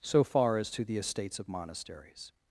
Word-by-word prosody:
So 150 -3 +6
far 125 -6 +4
as 110 - -2
to 120 - -2
the 110 -1 -4
estates 100 -1 -3
of - - -10
monasteries. 85 -4 -10
110 Hz, 190 wpm, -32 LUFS, 95-120 Hz, -, So